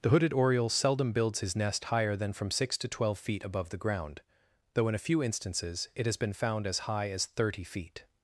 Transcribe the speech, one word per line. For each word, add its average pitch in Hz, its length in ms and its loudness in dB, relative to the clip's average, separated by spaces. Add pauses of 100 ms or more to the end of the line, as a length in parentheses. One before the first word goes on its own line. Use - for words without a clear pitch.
The 117 80 4
Hooded 156 240 6
Oriole 127 380 4
seldom 135 420 2
builds 113 300 0
his 95 140 -2
nest 104 300 0
higher 110 300 2
than 101 160 -2
from 98 200 -4
six - 260 -2
to 127 100 -6
twelve 107 320 -2
feet 104 240 -4
above 95 260 -4
the 101 80 -6
ground, 90 440 -4 (520)
though 113 140 4
in 110 80 2
a 104 40 -2
few 165 220 0
instances 90 720 -4
it 117 120 -4
has 113 100 2
been 107 160 -2
found 107 340 -2
as 95 140 -2
high 104 300 -2
as 95 160 -4
thirty 104 400 -2
feet. - 400 -10 (180)